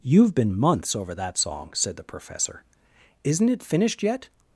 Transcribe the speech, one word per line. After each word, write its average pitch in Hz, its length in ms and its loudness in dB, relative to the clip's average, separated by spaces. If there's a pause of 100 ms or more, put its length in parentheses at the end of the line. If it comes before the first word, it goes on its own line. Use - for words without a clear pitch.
You've 185 300 6
been 107 240 0
months 151 380 0
over 92 180 -8
that 92 240 -6
song," 76 380 -4
said - 200 -4
the - 80 -16
Professor." - 600 -8 (600)
Isn't 170 260 2
it 254 120 -2
finished 208 400 0
yet 233 280 -4 (260)